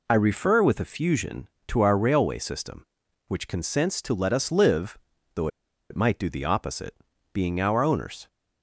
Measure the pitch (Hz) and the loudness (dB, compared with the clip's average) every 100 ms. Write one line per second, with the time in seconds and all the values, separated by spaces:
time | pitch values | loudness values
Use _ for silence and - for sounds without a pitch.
0 | - 113 107 101 185 226 185 101 90 - | 2 2 4 2 2 4 4 2 -4 -4
1 | 165 143 - 58 - _ - 120 101 101 | 0 0 -2 -8 -14 _ -2 2 4 4
2 | 117 147 90 58 - - - - _ _ | 4 2 2 -2 -8 -8 -10 -14 _ _
3 | _ _ _ 95 - 92 82 143 170 - | _ _ _ -6 -4 -6 -2 -2 -2 -4
4 | - 101 95 127 - 170 185 80 95 - | -4 -2 0 0 0 4 4 4 -4 -12
5 | _ _ _ - 78 _ _ _ _ - | _ _ _ -6 -6 _ _ _ _ -2
6 | 117 - 90 71 69 104 73 - - _ | -2 0 -4 -4 -2 -2 -4 -10 -12 _
7 | _ _ _ 98 90 87 98 113 147 107 | _ _ _ -4 -2 0 0 0 0 -2
8 | - - - _ _ _ | -4 -14 -20 _ _ _